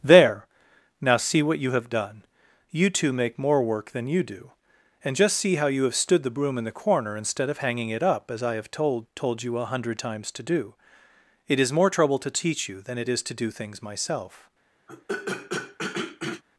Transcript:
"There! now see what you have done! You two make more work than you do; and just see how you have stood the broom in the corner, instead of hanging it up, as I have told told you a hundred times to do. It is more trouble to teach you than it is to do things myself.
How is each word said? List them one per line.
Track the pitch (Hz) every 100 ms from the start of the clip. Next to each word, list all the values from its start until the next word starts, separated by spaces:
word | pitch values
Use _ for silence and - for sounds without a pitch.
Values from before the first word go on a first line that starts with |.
"There! | 135 175 123 104 - _ _ _ _ _
now | 131 120
see | - 160
what | 151 156
you | 131
have | 127 117
done! | 113 101 107 _ _ _ _ _
You | 156 196
two | 190 151
make | 127 120 -
more | 139 147
work | 120 107 -
than | 123 123
you | 180
do; | - 95 - _ _ _ _ _
and | 143
just | 135 208 -
see | 202
how | 165 147
you | 135
have | 131
stood | - - 175
the | 135
broom | 123 143 127
in |
the | 110
corner, | - 214 175 110
instead | 107 107 - 135
of | 147
hanging | 131 120 113
it | 110
up, | 180 117 -
as | 113
I | 120
have | 113 107
told | - 151 120 113
told | - 131 117
you | 120 117
a |
hundred | 113 127 117 110
times | 120 107 107
to | -
do. | 117 170 104 _ _ - _ _ _ _ -
It | 135
is | 131
more | 151 190
trouble | 180 147 139
to | 139
teach | - 170 151 -
you | 95
than | 98 120
it | 120
is | 120
to | -
do | 117 113
things | - 107 104
myself. | 104 104 - 147 92 - - _ _ _ - - - - 403 - - - - - - - - - 339 330 _